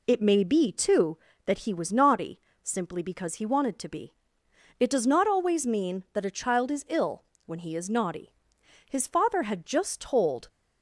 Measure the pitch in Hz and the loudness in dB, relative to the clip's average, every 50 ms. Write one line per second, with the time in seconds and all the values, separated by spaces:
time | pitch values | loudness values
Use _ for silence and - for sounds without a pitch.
0 | _ - 247 233 208 208 202 202 196 175 285 330 311 202 - - - - 403 294 | _ 2 2 4 4 4 4 4 4 4 4 4 2 2 0 -2 2 4 4 4
1 | 180 156 165 _ _ _ _ _ _ - 196 - - 226 190 170 165 165 202 247 | 4 2 0 _ _ _ _ _ _ -4 -4 -2 -2 -6 -4 -4 -4 -2 2 4
2 | 277 285 247 - 165 - - _ _ _ _ _ _ - - 196 180 - 180 180 | 4 4 4 2 -2 -10 -12 _ _ _ _ _ _ -6 -6 -6 -6 -6 -6 -6
3 | 165 185 180 - 190 165 - - 214 214 262 285 285 240 175 - - 160 - - | -6 -6 -8 -8 -8 -10 -6 -6 -4 -2 0 0 0 -2 -4 -6 -12 -12 -12 -12
4 | - - _ _ _ _ _ _ _ _ _ _ _ _ _ _ 247 233 277 269 | -12 -16 _ _ _ _ _ _ _ _ _ _ _ _ _ _ 0 0 0 0
5 | 220 254 285 339 392 427 403 381 349 359 339 320 262 240 226 208 190 180 180 190 | 2 4 4 4 4 4 2 2 2 0 0 0 0 -2 -2 -2 -2 -2 -6 -6
6 | 185 _ _ 208 190 196 _ - - 247 240 247 247 254 294 285 - - 320 330 | -10 _ _ -4 -4 -4 _ -4 -2 0 2 2 2 0 -4 -6 -4 -2 -2 0
7 | 208 156 107 - _ _ _ _ _ - 165 165 170 165 160 165 175 190 220 240 | 0 -2 -4 -10 _ _ _ _ _ -12 -12 -10 -8 -6 -6 -6 -4 -2 -2 0
8 | 220 175 156 - - _ _ _ _ _ _ _ _ _ - - _ _ - 269 | 0 -2 -4 -8 -14 _ _ _ _ _ _ _ _ _ -20 -20 _ _ -4 -4
9 | - - - 339 392 466 415 370 240 202 214 175 160 - 240 302 403 - - - | -4 0 0 2 2 2 2 0 -2 -2 -4 -6 -6 -2 -2 -2 -2 -2 -8 -10
10 | - - - 240 190 156 131 117 - - _ _ _ _ _ _ | -6 0 2 2 2 2 0 -4 -10 -16 _ _ _ _ _ _